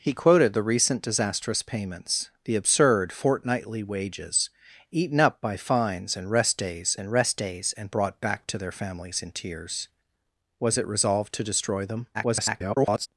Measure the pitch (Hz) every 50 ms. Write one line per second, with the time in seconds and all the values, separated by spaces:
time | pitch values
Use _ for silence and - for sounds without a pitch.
0 | _ 147 131 - - 165 175 175 143 107 101 113 104 113 117 120 - - 131 110
1 | - 120 110 - 110 101 95 - - - 110 - - - - 110 101 92 90 85
2 | - - - - - - _ _ _ - 113 104 98 - - - 151 135 113 101
3 | 92 87 - - - 139 135 - - 120 123 123 - - 110 110 104 98 101 98
4 | 98 98 87 - 80 85 - - - - _ _ _ - - - - _ - 160
5 | 180 147 143 147 156 131 - _ - 107 101 90 - - 135 120 117 104 92 90
6 | 98 95 - 98 92 95 110 120 113 - - - 104 90 85 85 90 - - -
7 | 98 101 113 123 120 - - - 107 95 90 90 95 - - - 107 98 - 110
8 | 101 95 92 _ - 107 101 - _ - - 101 95 90 - - 104 95 92 87
9 | 90 90 90 - 90 87 - - - 95 82 80 85 85 - - - _ _ _
10 | _ _ _ _ _ _ _ _ _ _ _ _ 120 117 - 127 104 90 107 104
11 | - 107 98 104 104 - - - 110 107 98 - - - 101 98 98 98 110 113
12 | 120 _ _ 107 - 120 110 - - - 110 - 98 95 104 - 139 - 214 -
13 | - _ _